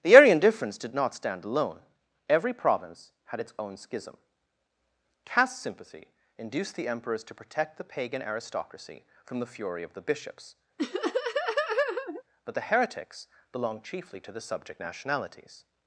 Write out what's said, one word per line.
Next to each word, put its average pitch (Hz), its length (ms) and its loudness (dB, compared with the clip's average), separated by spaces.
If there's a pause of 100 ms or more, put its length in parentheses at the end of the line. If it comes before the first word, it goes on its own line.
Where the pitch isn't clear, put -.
The 185 120 10
Arian 254 240 12
difference 156 400 2
did 120 160 -10
not 135 180 0
stand 95 320 -6
alone; 104 360 -2 (460)
every 165 260 2
province 90 580 -2 (140)
had 113 140 -8
its 113 200 -8
own 101 180 -8
schism. - 400 -12 (1080)
Caste 254 360 0
sympathy 90 460 -12 (320)
induced 113 360 -6
the - 120 -6
emperors 117 380 -4
to - 100 -16
protect - 420 -6
the 185 60 -12
pagan 131 400 -8
aristocracy - 840 -10 (180)
from 127 160 -8
the 120 120 -6
fury 87 320 -8
of 82 100 -14
the 95 80 -12
bishops, - 540 -8 (1900)
but - 120 -12
the - 80 -4
heretics - 680 -4 (240)
belonged 110 320 -6
chiefly 170 360 -12
to - 120 -16
the 110 80 -10
subject - 420 -10
nationalities. - 840 -8 (240)